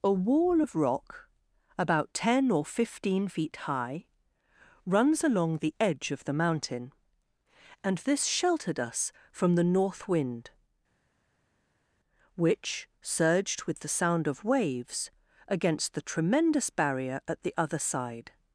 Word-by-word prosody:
A 195 Hz, -, +4 dB
wall 300 Hz, -, +4 dB
of 300 Hz, -5 st, 0 dB
rock, 485 Hz, +1 st, -2 dB, 0.5 s
about -, -, +2 dB
ten 250 Hz, +1 st, +3 dB
or 150 Hz, -5 st, +2 dB
fifteen 200 Hz, -1 st, -1 dB
feet 165 Hz, -4 st, -5 dB
high, 135 Hz, +4 st, -4 dB, 0.8 s
runs 240 Hz, -, +4 dB
along 170 Hz, -, +2 dB
the 155 Hz, 0 st, -2 dB
edge 185 Hz, -11 st, 0 dB
of 140 Hz, -, -6 dB
the 140 Hz, -, -3 dB
mountain, 145 Hz, -6 st, -1 dB, 0.9 s
and 190 Hz, -3 st, -1 dB
this 280 Hz, -, +1 dB
sheltered 320 Hz, -, +1 dB
us 120 Hz, -2 st, -2 dB, 0.2 s
from 180 Hz, -1 st, +2 dB
the 175 Hz, -, +4 dB
north 190 Hz, +2 st, +1 dB
wind, 125 Hz, -9 st, -2 dB, 1.9 s
which, -, -, 0 dB
surged 170 Hz, +4 st, +2 dB
with 165 Hz, -, -5 dB
the 150 Hz, -, -2 dB
sound 170 Hz, -3 st, +2 dB
of 140 Hz, +6 st, -5 dB
waves 205 Hz, -, -1 dB, 0.4 s
against 180 Hz, -5 st, 0 dB
the 150 Hz, -, -7 dB
tremendous 285 Hz, -, +2 dB
barrier 135 Hz, -4 st, -1 dB
at 165 Hz, -, -6 dB
the -, -, -3 dB
other 165 Hz, -1 st, -1 dB
side. 120 Hz, -4 st, -3 dB
170 Hz, 130 wpm, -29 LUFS, 150-220 Hz, 1.9 s, A